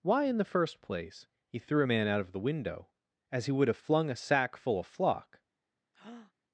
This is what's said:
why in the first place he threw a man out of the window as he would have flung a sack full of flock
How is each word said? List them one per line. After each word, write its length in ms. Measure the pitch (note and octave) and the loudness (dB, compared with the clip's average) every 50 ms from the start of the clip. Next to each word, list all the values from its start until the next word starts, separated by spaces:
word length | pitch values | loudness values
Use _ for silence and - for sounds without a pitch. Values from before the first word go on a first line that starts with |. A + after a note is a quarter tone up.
| - | 2
why 200 | E3+ A3 C#4 D4 | 2 2 2 2
in 140 | C4+ B3 | 0 0
the 80 | A3 F#3+ | 0 -2
first 360 | - - F3+ E3 D#3 - _ | 0 0 0 0 0 -4 _
place 460 | - - G2 F2 E2+ E2 - - - _ _ _ _ | -10 -8 -6 -6 -6 -10 -14 -20 -20 _ _ _ _
he 120 | _ - A#2 | _ -12 -12
threw 240 | - - D3 D3 C#3 | -4 0 2 2 4
a 40 | |
man 220 | B2+ A#2 A2 G#2+ | 4 2 2 4
out 140 | G#2 G#2 G#2 | 2 2 0
of 100 | G2 F2+ | -2 -4
the 80 | F#2 G2 | -8 -4
window 520 | G2+ C3+ D#3 D#3 A2 F2 D#2+ E2 E2+ _ _ _ _ _ _ _ _ _ | -4 -2 -4 -2 -6 -6 -8 -8 -14 _ _ _ _ _ _ _ _ _
as 160 | - B2+ A2+ | -6 -4 -2
he 60 | C#3+ | -2
would 160 | C3+ C3+ C#3 | 2 2 2
have 100 | A#2 - | 2 2
flung 320 | - _ - D#3 D#3 D#3+ D3 | -2 _ 2 2 2 2 0
a 60 | B2 | -4
sack 400 | - - - D3 C#3 C3 - - | -8 0 2 2 2 2 -2 -6
full 240 | - - C3 A2 F2+ | -6 -2 -2 -2 -2
of 60 | F2 | -4
flock 560 | - - - F#3+ D#3 G2 - - _ - _ _ _ _ _ _ _ _ _ _ _ _ _ - G#3+ A#3+ A#3 G#3+ G3 _ _ _ _ | -8 -6 -2 0 0 0 -2 -6 _ -20 _ _ _ _ _ _ _ _ _ _ _ _ _ -20 -20 -20 -20 -20 _ _ _ _ _